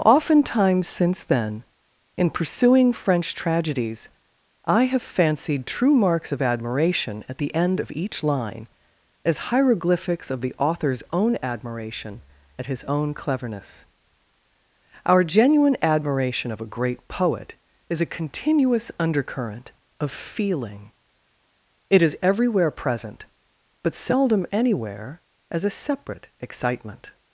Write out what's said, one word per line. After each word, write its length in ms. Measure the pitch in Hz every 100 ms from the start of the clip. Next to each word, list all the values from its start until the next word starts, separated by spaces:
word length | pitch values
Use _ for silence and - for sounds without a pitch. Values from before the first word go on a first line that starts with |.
Oftentimes 800 | 214 285 - 302 277 233 190 185 175
since 360 | - 175 180
then, 400 | - 131 110 107 - _ _ _ _ -
in 140 | 175
pursuing 600 | - 160 - 247 262 254
French 440 | 233 - 175 170
tragedies, 720 | - 170 165 156 131 113 113 - _ _ _ _ _
I 200 | - 196
have 160 | 254 254
fancied 680 | - - 160 151 - 143 123
true 260 | - 262
marks 380 | 277 196 170 -
of 100 | 127
admiration 840 | 131 120 117 127 165 175 - 107 -
at 80 | 127
the 160 | 147
end 260 | 160 180 185
of 140 | 110
each 320 | - 196 -
line, 440 | 151 139 110 104 110 _ _ _ _ _ 165
as 120 | 151
hieroglyphics 920 | - 254 269 202 170 175 - 170 -
of 100 | 131
the 140 | 127 -
author's 460 | 143 165 147 127 -
own 260 | 170 220 240
admiration 800 | 131 117 120 117 110 - 107 98 - _ _ -
at 100 | 127
his 140 | 131
own 300 | - 147 151
cleverness. 720 | 147 - 131 120 101 - - _ _ _ _ _ _ _ _ _ _ _ - -
Our 160 | 185
genuine 540 | 170 180 254 302 285 262
admiration 680 | 160 156 147 135 127 123 123
of 120 | 110
a 100 | 113
great 340 | 117 127 123 _
poet 460 | - 180 117 - - _ _ _
is 100 | 160
a 160 | 165 -
continuous 760 | 160 - 302 311 262 233 - -
undercurrent 760 | 165 147 - - 117 107 - _ _ _
of 120 | 147
feeling! 800 | - - - 202 160 107 101 101 _ _ _ _ _ _ _ _ _ _
it 140 | 196
is 120 | 165 -
everywhere 480 | 185 202 240 208 165
present, 560 | - 135 117 110 - - _ _ _ _ _
but 140 | - -
seldom 500 | - 254 269 208 -
anywhere 680 | 208 247 165 110 101 110 165 _ _ _
as 140 | 165
a 80 | 196
separate 560 | - - 277 - 92 - _
excitement. 720 | 123 - 123 123 107 107 - _ _